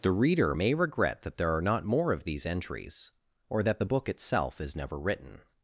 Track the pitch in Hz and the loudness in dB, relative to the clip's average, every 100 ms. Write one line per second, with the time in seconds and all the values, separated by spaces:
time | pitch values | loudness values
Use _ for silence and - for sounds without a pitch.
0 | 95 92 139 175 85 73 101 151 170 131 | 4 4 4 4 2 2 2 2 0 2
1 | 80 - 95 - 82 80 92 110 104 127 | 0 0 -8 -2 0 2 2 0 0 0
2 | 170 85 85 73 82 90 - 53 - - | 2 -2 -2 -4 -2 -4 -4 -10 -8 -10
3 | - _ _ _ _ 120 104 107 95 135 | -10 _ _ _ _ 0 0 0 0 0
4 | - - - 117 67 - 73 73 67 76 | -2 -4 -2 0 -2 -4 -8 -6 -6 -4
5 | 80 - - - _ _ | -2 -4 -8 -18 _ _